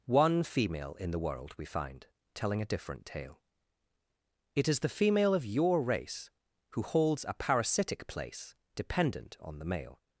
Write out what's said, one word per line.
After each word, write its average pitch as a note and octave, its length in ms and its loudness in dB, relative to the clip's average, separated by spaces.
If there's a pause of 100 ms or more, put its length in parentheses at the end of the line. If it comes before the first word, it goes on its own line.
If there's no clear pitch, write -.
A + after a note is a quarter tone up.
One D#3+ 380 6
female D#2+ 520 0
in F2+ 160 -4
the E2+ 80 0
world C#2+ 380 -4
we D#2 80 -8
find C2+ 400 -6 (280)
Telling G#2 280 -2
a G#2+ 40 -2
different - 400 -6
tale. C#2 340 -10 (1160)
It C#3 120 2
is D3+ 120 2
the D3+ 100 0
female G#3 440 4
of D#3+ 120 0
your D#3 360 2
race, A2+ 480 -4 (420)
Who A#2 100 -2
holds D#3 460 2
a G2+ 60 -4
parasitic - 760 0
place - 480 -10 (200)
Dependent - 640 -2
on D2+ 200 -10
the D#2 60 -8
male. C#2+ 360 -4 (180)